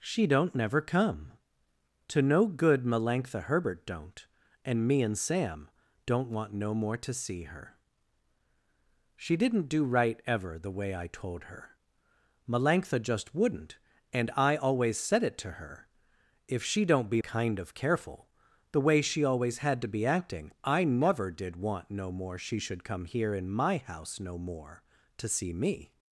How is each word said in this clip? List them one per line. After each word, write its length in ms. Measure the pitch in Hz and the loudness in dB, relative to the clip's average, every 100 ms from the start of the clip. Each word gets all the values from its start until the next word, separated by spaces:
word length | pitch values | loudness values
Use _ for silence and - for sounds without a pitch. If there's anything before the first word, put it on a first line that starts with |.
She 220 | - - | -4 0
don't 300 | 196 139 175 | 4 6 4
never 260 | 131 110 147 | 2 2 0
come 520 | - 175 214 80 76 - _ _ _ _ _ _ - | 2 2 2 0 -10 -18 _ _ _ _ _ _ -2
to 160 | 151 | 2
no 240 | 139 156 220 | 6 6 4
good 380 | 151 165 135 | 4 4 6
Melanctha 580 | 123 117 117 123 131 107 | 4 2 2 0 -2 -8
Herbert 420 | 82 160 143 90 | 0 0 0 -4
don't, 400 | - 85 78 - - _ _ _ | -8 -10 -10 -18 -20 _ _ _
and 220 | - 117 117 | -2 0 4
me 160 | 139 | 4
and 120 | 113 | 2
Sam 540 | 104 - 175 117 76 73 _ _ _ - | 0 -2 -2 -2 -6 -14 _ _ _ -2
don't 240 | 123 127 | -2 0
want 240 | 110 104 | -4 -4
no 180 | 101 104 | -4 -2
more 240 | 110 107 117 | 0 -2 -4
to 160 | - | -6
see 300 | 127 - 90 | -8 -8 -8
her. 340 | 80 - - _ _ _ _ _ _ _ _ _ _ _ _ _ _ | -10 -14 -18 _ _ _ _ _ _ _ _ _ _ _ _ _ _
She 220 | _ - 165 | _ -2 2
didn't 320 | 247 226 143 | 4 2 2
do 140 | 151 | 0
right 360 | 139 123 117 110 | 4 4 4 0
ever 320 | - 113 92 82 | -2 -2 -2 -8
the 140 | 98 | -6
way 240 | 95 98 | -4 -4
I 100 | 92 | -4
told 400 | 87 - 92 87 | -8 -8 -8 -8
her. 320 | - - - _ _ _ _ _ _ _ - | -12 -16 -18 _ _ _ _ _ _ _ -2
Melanctha 500 | 120 139 180 - 127 | 2 4 4 2 -2
just 360 | 113 110 - | 0 -2 -2
wouldn't, 420 | 151 233 85 78 - _ _ _ | 0 0 0 -12 -20 _ _ _
and 200 | 127 117 | -2 0
I 200 | - 135 | 2 4
always 420 | 151 131 131 120 107 | 4 2 4 2 0
said 240 | - 220 | 2 2
it 160 | 233 - | 2 -4
to 140 | - | -12
her, 360 | - 76 - - _ _ _ _ _ - | -12 -14 -16 -20 _ _ _ _ _ -6
if 160 | 123 | -4
she 200 | - 208 | 0 2
don't 260 | 190 143 107 | 4 4 4
be 120 | 117 | 0
kind 400 | - 117 117 101 | 0 0 0 -2
of 160 | 87 | -6
careful, 540 | - 139 170 - 92 - _ _ _ _ | -4 0 0 -2 -18 -20 _ _ _ _
the 100 | 147 | 2
way 220 | 139 151 | 4 4
she 220 | 143 160 | 4 0
always 340 | 143 127 120 117 | 2 2 0 -2
had 240 | 147 127 | -2 -2
to 60 | 117 | -2
be 180 | 104 117 | -2 0
acting, 460 | 175 175 85 76 _ | 0 -2 -10 -12 _
I 200 | 135 156 | -2 0
never 480 | 170 123 160 151 95 | 2 4 2 2 -4
did 240 | 82 92 87 | -4 -8 -4
want 340 | 104 95 - | -4 -4 -6
no 220 | 101 92 | -6 -6
more 260 | 92 92 90 | -6 -6 -8
she 220 | - 110 | -6 -6
should 240 | - 90 | -4 -8
come 220 | - 95 87 | -6 -8 -4
here 280 | 120 107 | -2 -2
in 160 | 98 92 | -2 -2
my 280 | 104 156 175 | -2 0 -2
house 420 | - 85 80 - | -6 -12 -12 -10
no 180 | 92 87 | -10 -8
more 460 | 87 82 76 85 _ _ _ - | -8 -10 -12 -20 _ _ _ -12
to 100 | 110 | -6
see 240 | - 92 | -4 -4
me. 420 | 85 160 180 78 _ _ | -4 -4 -4 -12 _ _